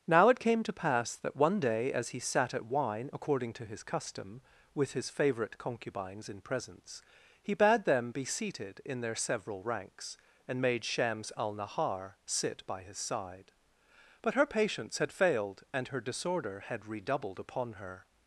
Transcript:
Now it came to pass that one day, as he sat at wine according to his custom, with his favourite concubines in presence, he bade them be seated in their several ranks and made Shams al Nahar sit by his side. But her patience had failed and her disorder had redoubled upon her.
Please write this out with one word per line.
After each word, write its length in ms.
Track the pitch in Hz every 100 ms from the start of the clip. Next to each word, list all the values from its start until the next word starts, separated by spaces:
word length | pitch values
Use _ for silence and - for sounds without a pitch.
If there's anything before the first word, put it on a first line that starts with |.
| -
Now 220 | 165 214
it 100 | 254
came 240 | 226 226
to 100 | 220
pass 420 | - 160 123 117
that 200 | - 143
one 240 | 131 151 208
day, 340 | 131 110 131
as 160 | 131 120
he 100 | 127
sat 340 | - 151 123
at 120 | 135
wine 460 | 101 135 127 107 131
according 420 | - - 135 120
to 120 | 110 107
his 180 | 104
custom, 580 | - 165 - - 98 117 _ - _
with 200 | 151 135
his 160 | 135 -
favourite 480 | - 147 117 104 -
concubines 720 | 143 120 - 101 95 101 110
in 120 | 98
presence, 600 | - 127 - 92 - - _ - - _
he 120 | -
bade 300 | 202 208 226
them 280 | 190 131 120
be 120 | 127
seated 560 | 131 - 214 - 98 - -
in 160 | 127
their 140 | 117 113
several 460 | - 120 104 98
ranks 540 | 104 110 95 - - - _ _ -
and 140 | 127
made 220 | 131 120
Shams 480 | - - 120 110 107 -
al 160 | 110
Nahar 600 | 104 101 - 147 95 95 - -
sit 400 | - 151 - -
by 160 | 95
his 160 | 95 95
side. 540 | - 120 92 92 98 _ _ _ _ - - -
But 120 | 240
her 120 | 247 -
patience 520 | 214 214 - 110 -
had 140 | 151
failed 520 | - 185 123 101 95 -
and 160 | 135 123
her 120 | 135
disorder 600 | 117 - 180 180 113 98 -
had 180 | 120 107
redoubled 540 | 107 95 135 101 92
upon 340 | 101 - 120
her. 320 | 101 95 92 - _